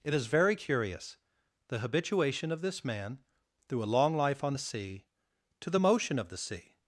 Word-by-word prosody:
It 150 Hz, 0 st, 0 dB
is 140 Hz, -5 st, +1 dB
very 175 Hz, -, +5 dB
curious, 120 Hz, -, -3 dB, 0.5 s
the 115 Hz, -, -5 dB
habituation 160 Hz, -, 0 dB
of 165 Hz, -, -4 dB
this 190 Hz, -3 st, -4 dB
man, 115 Hz, +1 st, -5 dB, 0.5 s
through 125 Hz, -4 st, -3 dB
a 105 Hz, +1 st, -3 dB
long 145 Hz, +5 st, +5 dB
life 140 Hz, -1 st, +1 dB
on 140 Hz, -1 st, 0 dB
the 135 Hz, -, -3 dB
sea, 100 Hz, -8 st, -7 dB, 0.6 s
to -, -, -6 dB
the 190 Hz, +1 st, +3 dB
motion 190 Hz, -, +4 dB
of 100 Hz, -8 st, -5 dB
the -, -, -12 dB
sea. -, -, -8 dB
140 Hz, 190 wpm, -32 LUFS, 120-165 Hz, 0.6 s, very